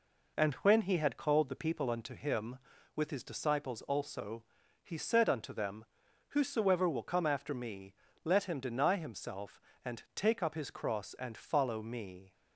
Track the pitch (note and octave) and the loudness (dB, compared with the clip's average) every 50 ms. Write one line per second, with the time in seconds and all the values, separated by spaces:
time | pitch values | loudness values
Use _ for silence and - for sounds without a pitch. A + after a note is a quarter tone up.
0 | _ _ _ _ _ _ _ - D#3 D3+ C3+ - - G3 G#3+ A3+ F#3+ F3 F#3+ D#3+ | _ _ _ _ _ _ _ 2 2 2 2 4 6 6 6 8 6 2 0 2
1 | D#3 C#3+ - - - D3+ D3 D#3 D3+ C3+ C3+ - - D#3+ E3 - C#3+ B2 A#2 A#2 | 2 0 0 0 2 4 4 4 4 2 -2 -4 -2 -2 -2 0 0 0 0 -2
2 | A2 - B2 F2 G#2+ D3 B2+ A2 G#2+ A#2 B2+ B2+ _ - - - - _ _ - | -4 -8 -12 -6 -2 0 0 0 -2 -4 -8 -10 _ -20 -20 -20 -20 _ _ -4
3 | D#3 D3 - B2+ - - A2 - - D#3 D3 D3 - C#3 A#2+ A2 - - C#3 D3 | -2 -2 -2 -8 -6 -8 -10 -2 0 0 0 0 0 -4 -6 -6 -2 -2 0 0
4 | C#3+ - - C#3 A2+ G2+ A2+ A#2 _ _ _ _ _ _ _ _ _ - E3 D3+ | -2 -4 -6 -8 -6 -6 -8 -8 _ _ _ _ _ _ _ _ _ -8 -8 -8
5 | - - - A#3 A3+ F3+ C#3 A#2 - - G#2+ A2 G#2 G2 G2+ G#2+ A2 _ _ _ | -4 2 2 4 4 4 2 0 -2 -8 -4 -4 -4 -4 -4 -10 -14 _ _ _
6 | _ _ _ _ _ _ - C#4+ C#4+ - - A#3 G#3 G3 F#3 E3+ F#3 F3 D3 A#2+ | _ _ _ _ _ _ 0 0 0 0 0 2 4 4 4 4 4 2 2 -2
7 | - - - F3+ E3+ D3+ C#3+ C#3 - - C#3+ B2 B2 A#2 G2+ F#2+ F#2+ G2 _ _ | -2 0 0 0 2 2 0 0 -2 -6 -6 -4 -4 -6 -6 -8 -10 -14 _ _
8 | _ _ _ _ _ D#3 F3+ G3+ - - E3 C3+ C3+ B2+ A#2 B2 C#3 E3+ G3 F#3 | _ _ _ _ _ 2 2 2 2 0 -4 -4 -2 -2 0 2 2 2 2 0
9 | D#3+ D3 - - - - G2+ F#2+ G2+ - - - _ _ _ _ _ B2+ A#2 - | -4 -8 -10 -8 -8 -8 -6 -6 -8 -10 -12 -20 _ _ _ _ _ -6 -6 -6
10 | - _ _ - - G#3+ A3+ - F3+ D#3 - D#3+ C#3+ - _ - - C3+ A2+ G#2 | -10 _ _ 0 2 2 2 2 -2 -2 -2 -4 -6 -6 _ -4 -2 0 0 -2
11 | G2 - - - C3 A#2+ A2 - - - - D3 C3+ A#2+ A2+ A2 G#2+ A2+ A#2+ A#2+ | -4 -8 -8 -8 -8 -8 -8 -10 -6 0 2 2 2 2 -2 -4 -4 -6 -6 -6
12 | G#2 F#2+ F#2 F2+ F#2+ F#2+ _ _ _ _ _ | -6 -8 -10 -14 -16 -20 _ _ _ _ _